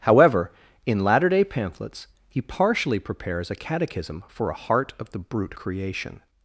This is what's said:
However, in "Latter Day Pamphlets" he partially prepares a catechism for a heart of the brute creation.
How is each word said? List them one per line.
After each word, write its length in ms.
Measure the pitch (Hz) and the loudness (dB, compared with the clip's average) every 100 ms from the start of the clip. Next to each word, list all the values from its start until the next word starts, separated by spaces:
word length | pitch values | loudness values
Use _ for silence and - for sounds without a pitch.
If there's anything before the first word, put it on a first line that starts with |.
However, 500 | - 117 165 104 87 _ _ _ - | 6 8 8 6 -2 _ _ _ -2
in 160 | 104 | 2
"Latter 260 | 98 120 180 | 4 4 4
Day 140 | 190 | 2
Pamphlets" 640 | 196 131 98 - 107 - - _ _ | 2 -2 -6 -6 -12 -12 -20 _ _
he 140 | 131 | -8
partially 560 | - - 196 226 - 104 | -6 0 0 2 -2 -4
prepares 540 | - - - 87 87 | -4 -8 -4 -4 -6
a 40 | |
catechism 680 | - - 160 170 - 78 80 - | -8 -6 -4 -4 -4 -8 -12 -14
for 220 | - 104 | -6 -4
a 80 | 78 | -4
heart 360 | - 117 135 - | 0 0 0 -10
of 120 | 110 | -12
the 80 | 101 | -12
brute 420 | 87 113 95 - | -6 -4 -4 -6
creation. 680 | 98 92 95 92 - - _ _ | -8 -6 -6 -8 -10 -14 _ _